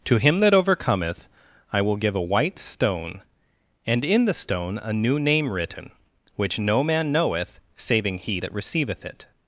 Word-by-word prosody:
To 125 Hz, -, +4 dB
him 145 Hz, -, +4 dB
that 210 Hz, -1 st, +6 dB
overcometh, 170 Hz, -, +2 dB, 0.4 s
I 100 Hz, -, +2 dB
will 105 Hz, +1 st, 0 dB
give 105 Hz, -1 st, -1 dB
a 85 Hz, -3 st, -3 dB
white 140 Hz, -, +1 dB
stone, 95 Hz, -5 st, -3 dB, 0.6 s
and 120 Hz, +3 st, +1 dB
in 220 Hz, +10 st, +4 dB
the 200 Hz, -, +2 dB
stone 90 Hz, -, -4 dB
a 110 Hz, 0 st, -6 dB
new 115 Hz, +7 st, +1 dB
name 150 Hz, -2 st, +2 dB
written, 85 Hz, -3 st, -6 dB, 0.4 s
which 100 Hz, 0 st, -2 dB
no 105 Hz, +5 st, +2 dB
man 160 Hz, -1 st, 0 dB
knoweth 140 Hz, -, -1 dB, 0.2 s
saving 105 Hz, -5 st, +1 dB
he 95 Hz, 0 st, -3 dB
that 95 Hz, +3 st, -6 dB
receiveth 140 Hz, +9 st, -2 dB
it. -, -, -13 dB
110 Hz, 170 wpm, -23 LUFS, 100-150 Hz, 0.6 s, that